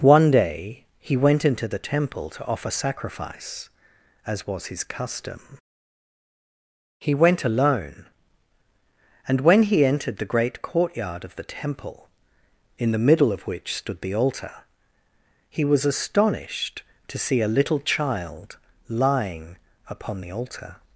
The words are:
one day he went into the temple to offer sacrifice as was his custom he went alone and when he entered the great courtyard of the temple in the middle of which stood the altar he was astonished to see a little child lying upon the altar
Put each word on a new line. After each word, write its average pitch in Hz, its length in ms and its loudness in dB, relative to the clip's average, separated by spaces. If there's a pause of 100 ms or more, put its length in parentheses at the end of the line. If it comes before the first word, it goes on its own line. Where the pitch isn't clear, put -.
one 151 300 8
day 95 500 0 (180)
he - 160 -2
went 143 300 4
into 117 220 2
the 101 100 -6
temple 135 540 -6
to - 160 -14
offer - 240 -4
sacrifice - 960 -8 (560)
as 107 220 -6
was 92 180 -6
his - 180 -10
custom - 760 -12 (1400)
he 147 120 0
went 170 300 4
alone 117 600 0 (1200)
and 131 140 2
when 185 220 6
he 202 220 4
entered 131 340 0
the 101 120 -6
great 117 300 0
courtyard 104 640 -4
of 90 100 -14
the - 80 -10
temple - 640 -10 (680)
in 113 160 0
the 110 120 0
middle 143 280 6
of 92 120 -8
which - 300 -6
stood - 260 -8
the 95 140 -4
altar 127 380 -2 (960)
he 151 160 -2
was 143 200 4
astonished - 1000 -2 (260)
to - 100 -8
see 127 220 0
a 107 80 2
little 139 320 0
child 92 760 -6 (300)
lying 110 680 -2 (320)
upon - 320 -8
the 90 120 -10
altar 92 460 -10 (180)